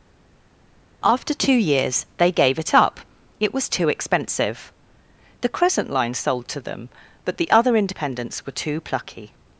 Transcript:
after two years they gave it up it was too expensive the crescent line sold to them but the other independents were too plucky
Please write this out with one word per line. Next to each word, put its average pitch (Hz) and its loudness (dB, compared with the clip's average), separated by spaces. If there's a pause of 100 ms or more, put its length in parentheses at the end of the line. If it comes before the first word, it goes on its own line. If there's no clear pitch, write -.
(1040)
after 247 2
two 262 2
years 139 0 (100)
they 175 4
gave 135 2
it - -4
up 233 4 (380)
it - -2
was - -2
too 165 0
expensive - -2 (720)
the - -2
crescent 349 0
line 123 0
sold 123 -2
to 139 -8
them 107 -10 (340)
but - -4
the 170 0
other 233 4
independents 143 -4
were - -10
too 143 -4
plucky - -8 (260)